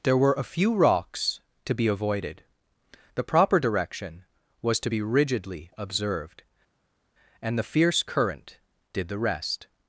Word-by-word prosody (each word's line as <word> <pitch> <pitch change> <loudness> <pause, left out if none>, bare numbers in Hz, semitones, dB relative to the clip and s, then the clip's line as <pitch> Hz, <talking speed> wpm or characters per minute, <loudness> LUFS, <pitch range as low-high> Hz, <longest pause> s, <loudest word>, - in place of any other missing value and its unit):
There 130 -1 +4
were 140 +1 +5
a 135 0 -3
few 195 - +1
rocks 200 - +2 0.2
to - - -1
be 115 - 0
avoided, 105 -2 -2 0.7
the - - -2
proper - - +5
direction 85 +3 -3 0.4
was 115 -1 +2
to - - -3
be 110 -2 -1
rigidly 105 - -1
observed, 105 0 -4 1.0
and 115 +1 -3
the 110 -1 -3
fierce 165 +2 +4
current - - -3 0.3
did 90 -3 -4
the 100 - -6
rest. 115 0 -2
110 Hz, 140 wpm, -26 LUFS, 100-130 Hz, 1.0 s, were